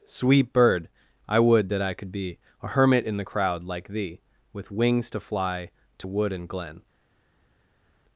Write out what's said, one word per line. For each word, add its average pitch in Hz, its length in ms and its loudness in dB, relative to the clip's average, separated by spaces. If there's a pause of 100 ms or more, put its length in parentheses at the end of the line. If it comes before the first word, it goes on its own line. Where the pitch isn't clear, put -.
Sweet 131 460 2
bird! 101 360 4 (400)
I 107 120 2
would 113 320 4
that 98 120 -2
I 95 120 -4
could 92 180 -12
be 92 280 -8 (240)
A 104 60 -8
hermit 131 360 4
in 107 120 -4
the 101 80 -4
crowd 92 400 -2
like 90 240 -8
thee! 98 340 -6 (320)
With 101 160 -12
wings 120 400 0
to 110 100 -6
fly 92 520 -4 (260)
to - 100 -12
wood 98 280 -2
and 87 160 -8
glen. 85 320 -10 (1300)